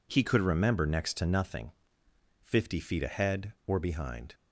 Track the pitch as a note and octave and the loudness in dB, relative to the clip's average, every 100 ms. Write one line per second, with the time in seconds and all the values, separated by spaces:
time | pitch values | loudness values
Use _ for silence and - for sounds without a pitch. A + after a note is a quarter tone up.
0 | _ - B2 A#2+ F#2 E2 G#2+ A2 D2+ D#2 | _ 2 4 4 4 4 2 2 2 0
1 | - - E2+ F#2+ F#2 B1 A1 _ _ _ | -2 -2 0 0 0 -8 -12 _ _ _
2 | _ _ _ _ _ A#2 - E2 - E2+ | _ _ _ _ _ 0 0 -8 -4 -4
3 | C2+ - G2 G2 G2+ - - F#2+ F2 D#2+ | -4 -2 -2 -2 -8 -12 -4 -2 -2 -4
4 | C#2 A#1 B1 - _ | -6 -10 -14 -20 _